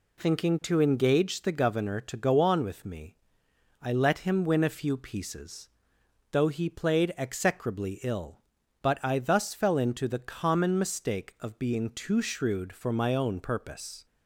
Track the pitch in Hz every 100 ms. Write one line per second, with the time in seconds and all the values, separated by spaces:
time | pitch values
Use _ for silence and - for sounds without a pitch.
0 | _ _ 170 160 170 170 - 170 147 131
1 | 131 143 185 - 196 147 123 110 104 104
2 | - 113 135 135 180 175 107 - 101 82
3 | 78 _ _ _ _ _ _ _ 123 123
4 | 135 151 185 190 165 160 156 - 147 135
5 | - 104 - - 76 - - _ _ _
6 | _ _ _ 143 156 139 170 - 165 160
7 | 170 175 131 - 185 - 123 98 98 98
8 | 131 107 78 - _ _ _ _ 135 143
9 | 131 135 123 196 - - 208 156 123 120
10 | 127 123 - - 165 165 180 185 190 -
11 | - 101 - _ 113 - 123 117 113 -
12 | - 214 220 - 127 95 92 - 127 113
13 | 120 131 127 92 - 117 - - - -
14 | _ _